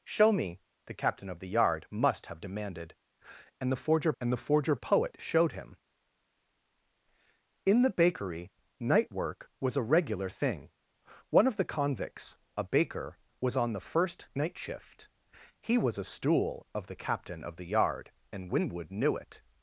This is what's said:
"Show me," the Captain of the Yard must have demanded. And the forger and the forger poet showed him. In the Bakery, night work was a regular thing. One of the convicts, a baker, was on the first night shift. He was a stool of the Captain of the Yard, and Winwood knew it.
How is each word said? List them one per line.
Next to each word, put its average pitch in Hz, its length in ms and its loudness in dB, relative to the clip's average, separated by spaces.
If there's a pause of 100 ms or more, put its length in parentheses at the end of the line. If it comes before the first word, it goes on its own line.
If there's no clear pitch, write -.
"Show 214 280 4
me," 101 300 -2 (260)
the - 80 -8
Captain 107 340 -2
of 90 80 -6
the 92 120 -10
Yard 92 420 2
must 120 340 0
have 80 160 -12
demanded. 92 540 -8 (640)
And 127 120 -2
the 127 120 -2
forger 156 360 2
and 120 120 0
the 123 120 -4
forger 147 300 2
poet - 460 0
showed 160 320 2
him. 67 240 -12 (1900)
In 226 160 6
the 254 80 4
Bakery, 95 600 0 (300)
night 123 320 2
work 90 480 -6
was 127 160 -2
a 131 60 2
regular 110 480 0
thing. 90 400 -4 (580)
One 214 200 6
of 233 100 -2
the 180 100 0
convicts, 139 720 -4 (180)
a 104 80 -2
baker, 92 540 -2 (240)
was 127 160 0
on 120 160 0
the 98 80 -6
first - 520 -2
night 147 220 -4
shift. - 540 -12 (500)
He 240 180 0
was 127 200 2
a 95 60 -4
stool 117 720 0
of 104 120 -4
the 92 100 -10
Captain 90 480 -4
of 85 140 -8
the 90 80 -8
Yard, 85 480 0 (180)
and 92 180 -8
Winwood 87 400 -2
knew 110 280 0
it. - 240 -14 (200)